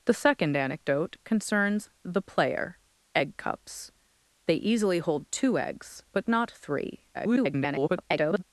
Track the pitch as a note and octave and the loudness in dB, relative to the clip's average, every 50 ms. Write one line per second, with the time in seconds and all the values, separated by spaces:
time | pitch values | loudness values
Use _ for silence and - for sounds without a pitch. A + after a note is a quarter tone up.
0 | _ - A3 - - D4 C#4 - F3+ D3+ C#3+ C#3+ C3+ C3 C#3 - _ - C#3 C#3+ | _ 2 0 4 2 2 2 4 0 0 0 0 0 -2 -4 -6 _ 0 0 0
1 | E3+ - - _ _ - A3+ G#3+ - - G#3+ G#3 G3+ G3+ G#3 G#3 - - _ _ | 0 -4 -8 _ _ -2 -2 -2 0 0 0 0 2 2 0 -2 -4 -8 _ _
2 | _ F#3 F3 G3 - - - - D3+ B2+ - - - - F3+ _ _ _ _ _ | _ -4 -4 -4 -4 0 0 0 2 2 0 -2 -4 -6 -10 _ _ _ _ _
3 | _ _ _ - C#3+ - - - - - - - _ - - - - - _ _ | _ _ _ -2 -2 -2 -6 -6 -4 -4 -4 -4 _ -16 -16 -16 -16 -18 _ _
4 | _ _ _ _ _ _ _ _ _ - E3 - - G#3 A#3 A3+ G#3 G3 F3+ E3+ | _ _ _ _ _ _ _ _ _ 0 0 2 2 2 2 4 2 2 2 2
5 | D#3+ E3+ D3+ D3 - _ - - - C4 G#3 C#3 - - - - - - - - | 2 0 0 -2 -2 _ -4 0 2 2 2 2 -2 -2 -6 -10 -14 -18 -18 -20
6 | _ _ - G3 - - A#3 A3+ A#3 A3+ - - - - C#3+ - - - - - | _ _ -4 -2 0 2 0 0 0 -2 -6 -16 -6 -4 -4 -4 -4 -6 -8 -12
7 | _ _ _ - - G3+ A#3+ C4 B3 C3+ - C#3 C3+ C#3+ C#3 C#3 C#3 D#3+ F#3 - | _ _ _ -4 -2 0 2 4 4 4 2 2 2 0 0 0 2 2 0 -2
8 | - _ D#3+ D3+ D3+ D#3 F3+ G3+ - _ | 0 _ 0 2 2 2 0 -2 -2 _